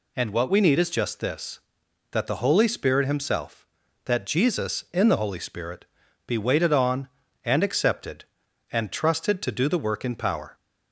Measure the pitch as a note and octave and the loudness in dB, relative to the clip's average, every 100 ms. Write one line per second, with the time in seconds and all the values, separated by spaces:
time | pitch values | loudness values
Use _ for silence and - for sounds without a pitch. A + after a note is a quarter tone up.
0 | _ - A#2 G#2 C3 G3+ F#3+ C#3 E3+ - | _ -4 0 0 2 4 4 4 2 -2
1 | G#2 - G2+ D#2+ - - _ _ _ _ | -4 -4 -6 -6 -12 -14 _ _ _ _
2 | _ A2+ - G2 B2 E3+ A3+ - C3 C3+ | _ -4 -2 -2 2 4 2 0 0 2
3 | C#3 D3 - F#2 D2 - _ _ _ _ | 0 -2 0 -2 -2 -16 _ _ _ _
4 | - A#2+ G2 D#3 A3 A#2+ G2 - - F3 | -4 -4 0 0 2 0 -4 -6 -4 2
5 | A3 C3+ G#2+ F#2 - F#2 E2+ F2 _ _ | 4 4 0 -4 -8 -8 -8 -10 _ _
6 | _ _ - A#2 G#2+ D3+ E3+ D3 B2+ C3 | _ _ -4 -2 2 2 4 2 2 -2
7 | C3+ _ _ _ A#2 C#3 G3 - B2+ - | -6 _ _ _ -2 0 0 0 0 0
8 | - D2+ - _ _ _ _ A#2+ G#2+ - | -8 -12 -18 _ _ _ _ -4 -4 0
9 | D#3 D#3+ - F#3+ - A2+ C#3 F3 G#2+ G#2+ | 0 0 -2 -2 -2 -2 0 0 -2 -2
10 | B2+ A#2 G#2 D#2+ D2+ _ _ _ _ | -4 -2 -2 -2 -8 _ _ _ _